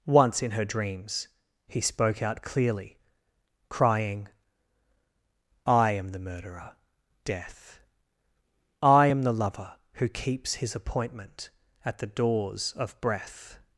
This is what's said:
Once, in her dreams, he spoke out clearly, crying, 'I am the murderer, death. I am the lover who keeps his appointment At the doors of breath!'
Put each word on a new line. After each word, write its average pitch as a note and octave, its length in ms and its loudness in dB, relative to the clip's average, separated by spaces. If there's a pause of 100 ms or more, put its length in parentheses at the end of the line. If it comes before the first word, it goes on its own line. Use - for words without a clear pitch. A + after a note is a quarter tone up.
Once, C#3 360 6
in A#2+ 100 -4
her G#2+ 140 0
dreams, G#2 600 -6 (400)
he - 120 -4
spoke A2 440 0
out A2 180 -4
clearly, A#2 560 -2 (720)
crying, G#2+ 580 0 (1400)
'I A#2 240 6
am G2 180 -4
the F#2+ 100 -8
murderer, F2+ 560 -12 (480)
death. - 560 -10 (1000)
I C#3+ 260 8
am C#3 180 2
the B2 100 2
lover G#2+ 420 -4 (200)
who B2+ 120 -2
keeps - 480 -6
his A#2 200 -6
appointment A#2+ 760 -8 (360)
At A#2+ 140 -6
the A#2+ 80 -6
doors G#2 680 -2
of - 280 -8
breath!' - 580 -6 (180)